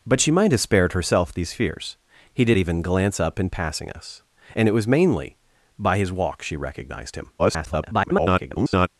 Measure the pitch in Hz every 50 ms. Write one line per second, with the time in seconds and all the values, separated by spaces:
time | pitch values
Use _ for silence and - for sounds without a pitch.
0 | _ 113 127 - - 151 156 180 214 214 135 104 - - 113 98 90 90 - 92
1 | 85 - 113 95 87 - - 92 85 - - - - 80 - - - - - _
2 | _ _ _ - _ _ _ - 123 113 113 95 90 82 85 85 82 87 92 95
3 | 95 101 - - 85 82 - - 92 90 - - 85 78 - - - - - 85
4 | - - - - _ _ _ _ _ - - 113 110 110 101 117 104 113 131 151
5 | 185 180 117 78 65 - - _ _ _ _ _ _ _ _ - 104 95 92 101
6 | 101 90 92 92 90 76 - - - - 82 73 69 67 - - 65 67 73 -
7 | - - - - - - _ - 78 - - 78 78 - - 76 - - - 104
8 | 98 - - - 82 92 92 92 - 65 - 80 87 - - 92 90 - _